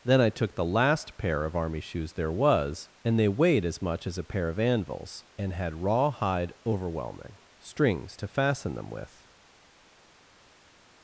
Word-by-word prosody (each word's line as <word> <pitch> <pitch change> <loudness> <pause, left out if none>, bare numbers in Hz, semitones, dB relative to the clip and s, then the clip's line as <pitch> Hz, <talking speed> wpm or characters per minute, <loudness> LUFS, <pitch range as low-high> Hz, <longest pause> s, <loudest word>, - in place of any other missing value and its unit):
Then 130 +2 +6
I 115 -3 +7
took 110 0 -3
the - - -1
last 125 - +2
pair 80 -8 -1
of 80 - -5
army 80 -2 -2
shoes 80 +1 -7
there 80 -2 -2
was, 75 -1 +2 0.2
and 115 -1 +3
they 105 -2 +5
weighed 140 - +4
as 85 - -3
much 85 0 -3
as 95 -1 -5
a 90 - -4
pair 90 -5 -3
of 80 - -5
anvils, 115 -4 -1
and 100 -2 -4
had 85 -2 -5
raw 120 +9 +3
hide 95 -8 -2
overwhelming 95 -7 -5 0.2
strings - - 0
to 105 - -7
fasten 135 +5 0
them - - -10
with. - - -13
95 Hz, 170 wpm, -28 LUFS, 85-115 Hz, 0.2 s, I